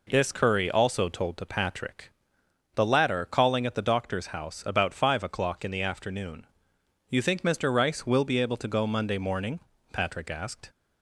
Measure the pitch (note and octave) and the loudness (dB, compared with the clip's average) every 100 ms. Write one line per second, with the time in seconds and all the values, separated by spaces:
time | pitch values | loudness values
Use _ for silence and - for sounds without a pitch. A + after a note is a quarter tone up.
0 | - B2+ C3+ - A#2+ G2+ F2+ A2 B2 - | 2 2 2 2 4 4 2 4 4 2
1 | F2+ - F2+ E2 G2 - F#2 - - - | -2 0 -4 -4 -6 -2 -2 -4 -12 -12
2 | - _ _ _ _ _ _ - G#2+ C3+ | -20 _ _ _ _ _ _ 0 4 4
3 | D3+ F#2 F2 - B2+ B2+ B2 A2+ G#2+ A#2 | 4 0 0 4 4 4 -2 -2 0 0
4 | - F#2+ - E2+ D#2 - - G2+ G2 - | 0 -6 -6 -8 -8 -8 0 2 2 2
5 | C#3 C3 F#2+ - F2+ F2 G2 F#2+ F#2+ F#2 | 0 2 -4 -4 -4 -4 -6 -4 -4 -4
6 | G2+ F#2+ F#2 D#2 - _ _ _ _ _ | -8 -6 -8 -10 -18 _ _ _ _ _
7 | _ B2+ D3 F#3 F3 D#3+ C#3+ B2 C3+ D3+ | _ 0 0 0 -2 0 2 2 2 -2
8 | - B2+ C3+ B2 B2 A#2+ A2 G#2+ G#2+ A2 | 2 2 2 0 0 -2 -2 0 0 0
9 | G#2+ G2 F#2+ F#2+ G#2 E3+ _ _ _ - | 0 -2 -2 -2 -4 -6 _ _ _ -4
10 | F2 - D#2+ D#2 G2 - - _ _ _ | -4 -4 -10 -8 -8 -12 -18 _ _ _